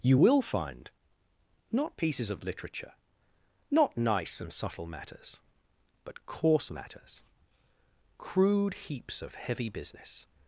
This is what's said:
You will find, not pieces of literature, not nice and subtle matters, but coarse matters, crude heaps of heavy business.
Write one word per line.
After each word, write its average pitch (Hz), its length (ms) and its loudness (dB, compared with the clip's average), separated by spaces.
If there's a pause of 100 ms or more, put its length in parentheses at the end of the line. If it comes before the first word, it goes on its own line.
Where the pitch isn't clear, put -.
You 127 140 8
will 240 260 8
find, 71 500 -4 (800)
not 277 260 -2
pieces 139 340 -2
of 90 140 -6
literature, - 480 -8 (800)
not 302 260 4
nice 110 440 0
and 82 120 -6
subtle 87 360 -4
matters, - 520 -12 (640)
but - 220 -14
coarse - 460 2
matters, - 500 -14 (960)
crude 202 560 2
heaps - 480 -8
of - 140 -12
heavy 120 340 -4
business. - 560 -10 (220)